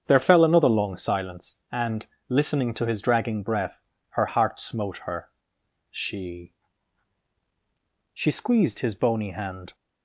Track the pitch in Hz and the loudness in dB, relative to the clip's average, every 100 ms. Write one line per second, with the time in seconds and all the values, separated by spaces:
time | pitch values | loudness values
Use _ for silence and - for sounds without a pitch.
0 | - 135 - 175 160 170 139 107 101 92 | 4 2 6 6 6 6 4 2 0 -4
1 | - 98 95 90 - - _ 123 117 110 | -2 -2 -4 -10 -12 -14 _ -6 -4 -4
2 | - _ _ 127 147 147 123 113 117 107 | -8 _ _ 0 2 0 -2 -2 -2 0
3 | 123 117 113 110 101 107 92 _ _ _ | 2 0 0 -4 -2 -2 -4 _ _ _
4 | _ - 104 123 110 - - 113 101 - | _ -2 0 2 0 -2 -8 -4 -4 -6
5 | - 85 - _ _ _ _ _ _ - | -8 -8 -10 _ _ _ _ _ _ -8
6 | - 101 92 87 87 _ _ _ _ _ | -6 -6 -8 -10 -14 _ _ _ _ _
7 | _ _ _ _ _ _ _ _ _ _ | _ _ _ _ _ _ _ _ _ _
8 | _ - 156 - - 240 151 - 120 104 | _ -2 -2 -2 2 4 2 0 -4 0
9 | 123 113 104 90 98 92 90 _ _ _ | 0 0 -4 -6 -6 -8 -14 _ _ _